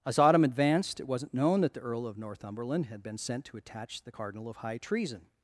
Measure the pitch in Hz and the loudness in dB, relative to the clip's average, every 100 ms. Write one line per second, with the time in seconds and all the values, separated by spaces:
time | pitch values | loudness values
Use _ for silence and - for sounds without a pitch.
0 | - 123 147 165 147 123 143 160 - - | 0 6 8 8 6 4 4 4 0 -6
1 | 135 127 143 127 151 196 170 - 120 117 | -4 -4 -4 0 2 4 2 -2 -6 -4
2 | 120 104 107 98 104 107 120 156 123 107 | -6 -8 -10 -10 -10 -8 -4 -2 -2 -8
3 | 107 107 - 120 - 107 - 110 113 - | -10 -8 -4 -6 -6 -16 -12 -12 -12 -12
4 | - - 104 104 113 110 113 117 - 220 | -14 -10 -10 -8 -12 -8 -8 -8 -2 -2
5 | 190 104 - _ | -2 -6 -16 _